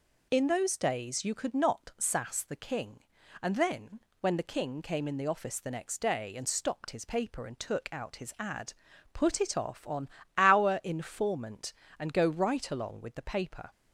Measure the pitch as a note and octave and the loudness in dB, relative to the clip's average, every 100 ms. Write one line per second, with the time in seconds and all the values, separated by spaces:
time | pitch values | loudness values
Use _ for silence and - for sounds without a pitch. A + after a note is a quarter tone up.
0 | _ _ _ C4 C#4 F4 F#4+ - D3+ B2+ | _ _ _ 2 4 4 2 2 0 0
1 | A#2+ B2+ G3+ A3 B3+ C4 D#4+ - - - | -4 -2 -2 -2 -2 4 4 2 -6 -4
2 | - D#3+ B2 - - D3 - A#3+ G#2+ G#2+ | 0 0 0 -6 -6 -10 -4 -4 -4 -12
3 | _ _ - - F3+ G3+ F4+ B2+ G#2 G#3 | _ _ -20 -4 -2 2 2 0 -8 -18
4 | _ _ F#3 E3+ - C#4+ D3 C3+ - D#3 | _ _ 2 2 0 -2 -2 -4 -2 -2
5 | D3 C#3 C#3+ D#3+ B2+ - C3 B2 - - | 0 0 -2 -2 -4 -6 -6 -8 -6 -2
6 | A3+ C3+ G#2 A2 B2+ - - - - A2+ | 0 0 -4 -6 -2 0 -2 -4 -8 -12
7 | - A#3 A#3 - B2 B2 - G#3+ - D3 | -4 -2 -2 -6 -10 -10 -2 -2 -2 -8
8 | A2+ - B2 - G#3+ B2+ A2+ - _ - | -8 -10 -12 -8 -6 -6 -8 -14 _ -20
9 | - - E4 - G4+ - A2+ - - C#3+ | -14 2 2 2 0 0 -2 -8 -6 -6
10 | C#3 - - - F#3+ G3+ G3+ F#3+ F#3+ D#3+ | -6 -12 -6 6 8 8 6 2 -2 -4
11 | - - G#3 E3+ A2 G#2+ - _ - - | -6 -2 0 0 -4 -8 -12 _ -20 -8
12 | D#3 F3+ E3 D#3+ F#3+ C#4 - C3 G#2+ G#2 | 0 4 4 4 2 2 -2 -4 -4 -6
13 | A2+ - - G#3 F3+ - - _ _ | -10 -8 -4 -2 -2 -8 -14 _ _